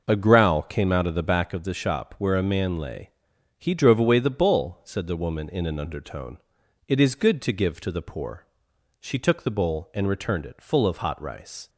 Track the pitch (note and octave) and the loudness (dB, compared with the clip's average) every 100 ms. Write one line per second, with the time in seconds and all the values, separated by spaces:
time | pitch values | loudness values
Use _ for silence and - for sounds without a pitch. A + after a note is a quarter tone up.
0 | - G#2 G#2 A2+ G2+ D#2 - - F#2+ F2+ | 0 2 8 8 8 4 -2 0 2 2
1 | F2 E2 E2+ F2+ E2+ F#2 F#2 F2+ G#2 D2 | 2 -2 0 0 0 -6 -6 -4 -4 -4
2 | - - G2 F#2+ F#2+ G2 F#2 E2+ C#2+ G#1 | -8 -4 0 0 0 0 -2 -4 -6 -10
3 | - _ _ _ _ _ - F3+ C3+ A2+ | -16 _ _ _ _ _ -6 4 6 6
4 | A#2 A#2+ C3+ B2+ F#3+ C3 D2+ - - G#2+ | 4 4 2 0 2 2 -2 -10 -10 -8
5 | E2+ E2+ E2+ D#2+ D#2 F2+ E2 D2+ D#2 D2+ | -4 -4 -4 -4 -6 -4 -4 -4 -6 -10
6 | - D2+ B1+ - _ _ _ _ _ C3+ | -10 -12 -12 -16 _ _ _ _ _ 2
7 | C#3 - A3 D#3+ - G2 F#2 D2 - E2+ | 2 4 0 2 -4 0 -2 -2 -6 -6
8 | - - B1 - _ _ _ _ _ _ | -8 -10 -10 -12 _ _ _ _ _ _
9 | - C3 - E3 C3 G#2 E2+ D#2 - G#2 | -8 -2 0 0 -4 -2 -2 -2 -6 -4
10 | G2 G2 - F2+ C#2+ - - D3+ G2+ E2+ | -2 -2 -4 -4 -6 -18 -4 0 0 -2
11 | D#2+ - D2 G1+ - - - | -6 -6 -10 -12 -16 -18 -18